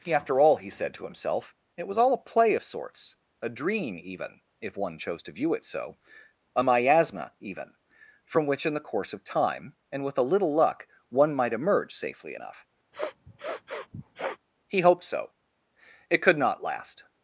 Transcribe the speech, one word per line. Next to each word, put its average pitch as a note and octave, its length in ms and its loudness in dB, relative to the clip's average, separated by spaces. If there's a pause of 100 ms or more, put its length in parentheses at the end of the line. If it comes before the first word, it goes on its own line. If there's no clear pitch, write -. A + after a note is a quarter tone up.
After C#3+ 320 2
all, C#3+ 180 8
he G2 120 -12
said D#2+ 260 -4
to - 80 -12
himself, - 500 -6 (240)
it F3 100 -8
was G3 100 -4
all B3 160 4
a A3+ 100 -4
play A3+ 320 4
of A#2 100 0
sorts, - 540 -10 (240)
a A#2+ 80 -4
dream C3+ 520 -4
even, F2+ 380 -10 (220)
if G#2+ 160 -10
one F2+ 200 -4
chose E2+ 260 -6
to E2 100 -14
view C#3 200 -2
it - 120 -4
so, C2 300 -8 (600)
a B2 80 4
miasma B2+ 800 4
even, F2 340 -12 (500)
from D#3 220 0
which, C#3 180 -2
in D#3 100 0
the D3+ 60 -4
course G#2 320 -4
of G2+ 120 -12
time F#2 500 -2 (160)
and C#3 140 -6
with C#3 140 -2
a B2+ 100 2
little F3 260 2
luck D3 320 2 (240)
one D3 240 6
might A#2+ 200 0
emerge C3+ 400 0
safely C#2 400 -8
enough. A#1+ 320 -16 (2000)
He - 120 0
hoped F3 240 4
so. - 280 -8 (760)
It E3+ 140 0
could F3 160 4
not A#2 240 0
last. - 420 -8 (200)